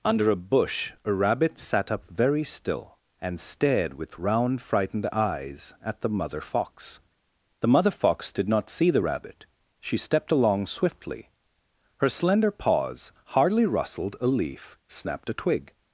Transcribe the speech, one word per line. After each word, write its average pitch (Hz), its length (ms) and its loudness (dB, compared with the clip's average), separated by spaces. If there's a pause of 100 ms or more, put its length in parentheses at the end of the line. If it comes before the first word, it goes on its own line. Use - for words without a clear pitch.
Under 110 280 2
a 104 40 4
bush 95 580 0 (120)
a 104 80 0
rabbit 110 460 0
sat - 320 2
up 104 140 -4
very 135 380 0
still, - 540 -6 (240)
and 90 180 -4
stared 104 540 2
with 78 240 -10
round, 117 420 0
frightened 110 520 -2
eyes 73 640 -4 (100)
at - 160 -6
the 117 80 -2
mother 78 320 -2
fox. - 580 -6 (600)
The - 80 0
mother 170 240 4
fox - 400 0
did 98 180 -2
not 107 220 0
see - 180 4
the 131 140 2
rabbit. - 440 -6 (320)
She - 200 -4
stepped - 340 0
along 104 360 2
swiftly. - 640 -4 (680)
Her 135 100 2
slender 202 420 2
paws 67 640 -2 (140)
hardly 196 400 2
rustled 95 560 -2
a 123 40 -2
leaf 92 520 -2 (100)
snapped - 400 -6
a 113 60 -4
twig. - 400 -2 (200)